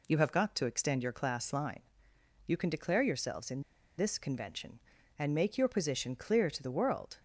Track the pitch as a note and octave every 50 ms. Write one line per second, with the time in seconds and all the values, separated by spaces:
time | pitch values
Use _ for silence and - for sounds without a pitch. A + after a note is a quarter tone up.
0 | _ - D#3+ D3+ D#3 - - - G#3+ G3+ - - C3+ A#2+ - - - D#3 C#3 C3
1 | A#2+ B2 A#2+ - - C3 B2 A#2 - - - C#3 D3+ B2+ - - _ _ _ -
2 | - - _ _ _ _ _ _ - - E3 - - F3 D#3 D3+ - - F3 A3
3 | C#4 A#3+ C#3+ B2 - B2+ B2 - - - B2+ C3+ C#3 _ _ _ _ _ _ -
4 | F#3+ G#3 - - - D3 C3+ A#2 G#2+ G2 - - - - - A2+ _ - - _
5 | _ _ _ - D3 C#3+ D3 D#3 F3+ G#3 - - C4 B3+ - G#3+ D#3 D3 C3 -
6 | - C3 B2+ - - - G#3+ A#3 G#3 D3 - - - B2+ B2 D#3+ A#3 C4+ - -
7 | - - - -